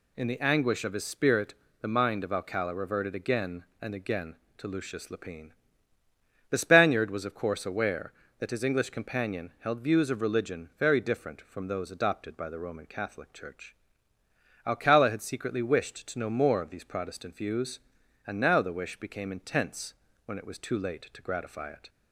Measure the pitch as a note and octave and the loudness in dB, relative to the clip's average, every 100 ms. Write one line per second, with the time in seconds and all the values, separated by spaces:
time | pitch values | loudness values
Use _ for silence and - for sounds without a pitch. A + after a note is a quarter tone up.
0 | _ - A#2+ B2+ C#3 D3+ B2 A2 G#2+ G2 | _ -6 -4 0 2 4 2 0 -2 -6
1 | - - C#3+ A2+ G#2 - _ _ A2 A#2 | -8 2 4 6 2 -12 _ _ 0 2
2 | B2 G#2+ F#2 F#2+ - G2 F2+ F2+ F#2+ G#2 | 2 0 -2 -4 -2 -4 -2 -4 -2 -2
3 | G2 F#2+ G#2+ B2 F#2 F2 - _ A2+ G2+ | -2 -4 0 0 0 -8 -14 _ -8 -6
4 | F#2 G#2 E2 D#2+ _ - G#2 F#2+ - E2+ | -4 -4 -4 -14 _ -12 -8 -8 -8 -12
5 | - F2+ F#2+ D#2+ D#2 _ _ _ _ _ | -12 -12 -12 -14 -18 _ _ _ _ _
6 | _ _ _ _ _ C#3 - E3 E3 A#2 | _ _ _ _ _ -4 8 8 10 4
7 | G#2+ G2 G2 - A2+ G2+ G2+ F#2+ A2 E2+ | 0 -2 -6 -2 -2 -2 -4 0 0 0
8 | - _ _ _ A2+ A#2+ C3 C3+ B2 - | -8 _ _ _ -6 -2 0 0 -2 -6
9 | G#2+ B2+ A2+ F2+ E2+ _ A2+ A#2+ C3 E3 | -4 -4 -2 -6 -10 _ -6 -4 2 2
10 | C#3 A#2 A2 A2+ G2 F2 E2 _ D3+ C#3 | 2 0 2 0 0 -8 -10 _ 4 4
11 | G2+ A#2 D#2 D2 - - F#2+ G2 F2+ F#2 | 2 -2 -4 -14 -12 -10 -4 -4 -4 -2
12 | A2 - - D2+ E2 E2 F2 E2 D2+ - | 0 0 -10 -10 -8 -6 -8 -10 -12 -8
13 | G2+ - C#2+ - D2 - - _ _ _ | -8 -8 -18 -16 -16 -16 -20 _ _ _
14 | _ _ _ _ _ _ A#2 A#2 C#3+ D3+ | _ _ _ _ _ _ -4 2 8 8
15 | B2+ A2 - B2+ C3 B2 A#2 D3 - - | 8 2 -6 -6 -4 -2 4 4 2 -14
16 | - B2 A2 A#2 C#3+ G#2 D#2+ F2 - F#2+ | -10 -4 -2 4 4 4 0 -12 -8 -6
17 | F2+ - F#2 - G#2 A2+ C3 - _ _ | -6 -10 -14 -6 -2 -2 -2 -8 _ _
18 | _ _ - G2+ C#3 F3 F#2 F2 F2+ - | _ _ -8 0 2 2 2 -4 -8 -8
19 | G#2+ G#2 G2 F#2 - D3+ F#2+ - - _ | -12 -8 -8 -8 -2 -2 -2 -8 -14 _
20 | _ _ - G2 G#2+ A2 - A2+ F#2+ D#2 | _ _ -10 -10 -8 -14 -4 -2 -2 -8
21 | - - - F2+ - - D2+ D2 - _ | -14 -14 -6 -6 -6 -12 -12 -14 -20 _
22 | _ | _